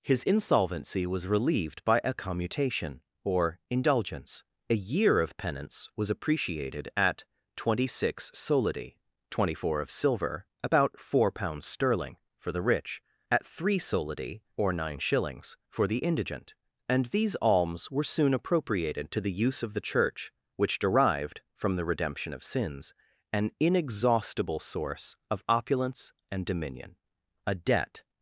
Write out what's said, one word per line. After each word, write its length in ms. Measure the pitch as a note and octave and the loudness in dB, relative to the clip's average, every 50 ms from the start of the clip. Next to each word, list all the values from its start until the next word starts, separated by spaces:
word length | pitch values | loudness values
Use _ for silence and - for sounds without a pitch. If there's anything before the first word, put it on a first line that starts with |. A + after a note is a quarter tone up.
His 220 | _ - C3+ B2 - | _ 2 2 4 4
insolvency 800 | - G3 A3 G#3 - D#3 A2+ F#2+ E2 F2 D#2 C#2+ - - G2 F2+ | 2 2 2 4 4 4 4 4 2 -2 -2 -2 0 0 0 0
was 220 | F2+ F#2 F#2 F2 | 0 -2 -2 0
relieved 560 | F#2 G#2 G#2 A#2 D3+ E3+ A2 E2 D#2 - - _ | 2 2 2 2 2 0 0 -2 -4 -6 -4 _
by 160 | A2 A2+ A#2 - | 2 2 4 2
a 120 | B2+ B2+ | -2 -4
commutation, 840 | - - F#2+ F2 F2 F2 F2 - - C#3+ C3 - - - D2+ C2+ - _ _ _ _ _ | -4 -6 -4 -2 -2 -2 -2 0 -2 0 0 -2 -4 -6 -6 -8 -10 _ _ _ _ _
or 360 | G2+ F#2 F2+ E2+ E2 E2+ - _ _ | 0 2 2 2 2 0 -6 _ _
indulgence: 720 | B2 B2+ B2+ D3+ C#3 B2 G2+ - E2 C2+ - - - - _ _ _ _ _ | -2 0 2 2 2 2 0 -2 -6 -8 -4 -4 -4 -4 _ _ _ _ _
a 60 | _ A#2 | _ 0
year 460 | G#2+ F#2+ G2 C3 F#3+ A3+ G3 B2+ F2+ | 0 0 -2 0 2 4 6 6 4
of 180 | E2 D#2+ - | 2 0 -2
penance 520 | - - F2+ C#2+ C2+ D2 - - - - - _ | -6 -4 -4 -4 -4 -6 -6 -6 -6 -6 -8 _
was 140 | - G#2+ F#2+ | -4 -2 -2
appreciated 800 | G2+ _ - D3 D#3 D#3 - - E2+ D2+ C#2 C2 C#2 D2 C#2+ - _ | -2 _ 0 -2 0 0 0 -4 -4 -4 -4 -6 -6 -8 -10 -6 _
at 280 | G2+ G2 F#2 E2 - - _ _ _ _ _ _ | 2 2 2 0 -2 -12 _ _ _ _ _ _
twenty 300 | - - A#2 A2 A#2 C3 | -2 0 2 2 2 2
six 460 | B2+ - - - E2+ - - - - | 2 2 2 2 0 0 -2 -6 -4
solidi 680 | - - - - D3+ C3+ A2+ F2 D2+ - A#1 B1 _ _ _ _ _ _ _ _ | 0 0 2 2 2 2 2 2 -2 -2 -8 -10 _ _ _ _ _ _ _ _
twenty 320 | - - G#2 F2 D#2+ - | -2 0 0 0 0 -2
four 200 | - E2 D#2 D2 | -2 0 0 0
of 100 | D2+ - | -2 -2
silver, 560 | - - - C#3 B2+ G2+ E2+ C2 C#2+ E2 - _ _ _ - | -2 2 2 2 2 0 -2 -4 -4 -8 -12 _ _ _ -2
about 340 | B2+ E3 D3 C#3 - - | 2 2 2 2 2 -2
four 360 | - - - - C3+ A2+ G2+ - | -10 -8 0 4 4 4 4 2
pounds 340 | - G#2 E2+ D2+ D2 - | -2 -6 -6 -4 -4 -4
sterling, 480 | - - - C#3 C3 A#2+ F#2 D2 C2 - _ _ _ _ | -4 -2 0 2 2 2 0 -2 -6 -10 _ _ _ _
for 160 | _ - F2+ D#2 | _ -8 -4 -4
the 80 | F2+ | 0
rich; 420 | F2+ A#2 A2+ D#2+ - - - - _ _ _ _ _ _ | 2 2 0 0 0 -8 -12 -14 _ _ _ _ _ _
at 160 | B2 - - | 0 0 0
three 320 | - - - D#3+ G3+ G3+ | -4 -10 -4 0 0 0
solidi, 640 | F3+ - - - F2+ D#2 D2+ D2+ - C2 B1 - A2+ _ _ _ | 2 2 2 0 0 0 -2 -6 -6 -6 -8 -8 -12 _ _ _
or 160 | - G#2 F#2+ | -2 0 0
nine 280 | F2+ E2 D#2+ D#2 D2 C#2+ | 0 0 -2 -4 -6 -6
shillings, 580 | - - C#3+ B2+ F#2 D2+ B1+ C2 - - - _ _ | -2 0 0 0 0 -2 -6 -8 -10 -12 -12 _ _
for 180 | _ - - G#2 | _ -2 0 0
the 140 | F#2 G#2+ B2+ | 0 0 0
indigent: 560 | - F3 E3+ C3 G2 - D2 C2 - - - _ _ _ _ _ _ | 0 0 0 0 -2 -4 -6 -10 -12 -18 -20 _ _ _ _ _ _
and 200 | - B2+ C3 B2+ | 0 0 0 0
these 280 | B2 - G#3+ A3 G#3+ F3+ - | 0 0 0 2 0 0 2
alms 500 | - A2 G2+ F2+ F2 E2+ E2+ F2 - - | 4 4 4 4 4 2 -2 -4 -6 -2
were 240 | C3+ C#3 D3+ - - | -2 -2 -2 0 2
soon 180 | - D3+ C#3 C3+ | 4 4 4 4
appropriated 760 | B2 - - F3 E3 - - A2 F2+ E2 D2+ D2+ D2 D2 - | 0 0 0 0 0 2 0 -2 0 0 -2 -4 -4 -6 -4
to 100 | - A2 | -4 -2
the 120 | F#2 G2 | -2 -2
use 320 | F2 F#2+ A2+ C3 B2+ - - | 0 2 0 2 2 0 -2
of 100 | G#2+ G#2 | -2 -4
the 140 | G#2+ - | -6 -6
church, 440 | - - C3 G2 - _ - - - _ _ _ _ _ | 0 2 2 2 2 _ -6 -14 -14 _ _ _ _ _
which 220 | - G2+ - - | 0 0 0 2
derived, 640 | - - F#2+ G2+ C3 C#3 A2 E2 C#2+ D2 D2 - - _ _ _ | 0 0 2 4 4 4 4 2 0 -4 -6 -8 -16 _ _ _
from 200 | _ - G2+ F#2+ | _ -2 0 0
the 100 | F2+ E2+ | 0 0
redemption 480 | E2 E2 - E2+ D2+ C#2+ - - D#2+ C#2+ | -2 0 0 -2 -4 -4 -6 -8 -8 -8
of 100 | C2+ - | -4 -2
sins, 500 | - - C3+ A2 E2 C#2+ C#2 - - - _ _ _ _ _ _ _ - | -2 0 0 -2 -2 -4 -6 -6 -8 -8 _ _ _ _ _ _ _ -2
an 160 | G#2 G#2 G#2+ _ | 0 0 -2 _
inexhaustible 1000 | _ D3+ E3+ F#3 F3+ D#3+ C3 A2 G2+ A2+ B2 A#2 A2+ G#2 - - G2+ F#2+ E2 D#2+ D#2 | _ 2 2 2 2 0 0 -2 2 4 4 4 4 0 -2 -4 -2 -2 -2 -2 -2
source 560 | - - - F2+ D#2 C#2 C#2 - - - - _ _ | -2 -4 -2 -2 -2 -4 -4 -4 -6 -6 -6 _ _
of 140 | _ G#2+ F#2+ _ | _ -6 -4 _
opulence 680 | - A#2 A#2+ - - C#3+ B2+ B2+ B2+ C3 - - - _ _ _ _ | 0 0 0 0 -2 -2 -2 -2 -4 -4 -6 -8 -8 _ _ _ _
and 160 | G2 F#2+ F2+ | -6 -4 -2
dominion. 520 | - F#2 E2+ D#2 C#2 B1+ B1+ - - G2 _ _ _ _ _ _ _ _ _ _ | -2 -2 -2 -4 -6 -8 -12 -14 -18 -20 _ _ _ _ _ _ _ _ _ _
A 80 | - G2 | -4 -4
debt 480 | F2 - - B2 E2+ - - _ - _ _ _ _ | -2 0 0 2 2 0 -4 _ -20 _ _ _ _